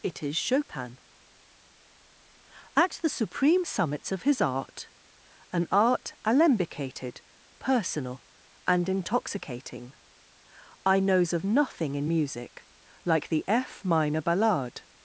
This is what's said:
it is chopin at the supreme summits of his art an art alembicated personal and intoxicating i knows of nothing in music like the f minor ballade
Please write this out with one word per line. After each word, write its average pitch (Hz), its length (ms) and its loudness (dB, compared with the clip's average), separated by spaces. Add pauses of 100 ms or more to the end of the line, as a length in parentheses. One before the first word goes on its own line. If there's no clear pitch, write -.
it - 200 -4
is 147 120 -4
chopin 131 640 -4 (1800)
at 339 260 2
the 320 80 2
supreme 311 560 2
summits - 460 -4
of 190 120 -6
his 277 180 2
art 135 480 -2 (640)
an 170 180 0
art 226 420 2 (120)
alembicated 190 960 0 (380)
personal 151 640 -2 (440)
and 180 200 2
intoxicating 135 1040 -4 (920)
i 190 140 4
knows 185 340 4
of 170 120 -2
nothing 196 520 0
in 143 160 -2
music 147 580 -2 (380)
like 165 240 0
the 156 200 0
f 247 360 -2
minor 156 380 2
ballade 170 600 0 (220)